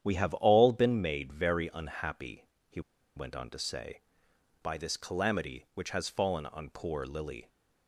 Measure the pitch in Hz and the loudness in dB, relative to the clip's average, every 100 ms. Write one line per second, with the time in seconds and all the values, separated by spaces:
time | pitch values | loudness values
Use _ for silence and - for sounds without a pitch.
0 | 104 98 92 - 107 107 123 113 120 117 | 0 0 0 4 8 10 8 6 2 2
1 | 85 73 65 76 87 85 82 82 78 - | 0 -2 -6 -2 0 2 -2 -6 -10 -6
2 | 82 - 64 50 _ _ _ - - _ | -8 -8 -12 -14 _ _ _ -12 -12 _
3 | _ - 65 64 60 - - 65 - - | _ -12 -10 -8 -10 -8 -6 -6 -10 -14
4 | _ _ _ _ _ _ 80 80 80 - | _ _ _ _ _ _ -6 -4 -4 -6
5 | - 92 104 101 76 64 _ - 90 95 | -4 0 2 0 -4 -12 _ -10 -4 -4
6 | - - 98 85 73 78 78 - 87 73 | -4 0 0 0 -6 -12 -14 -8 -6 -6
7 | 67 73 76 60 - _ _ _ | -6 -8 -8 -10 -16 _ _ _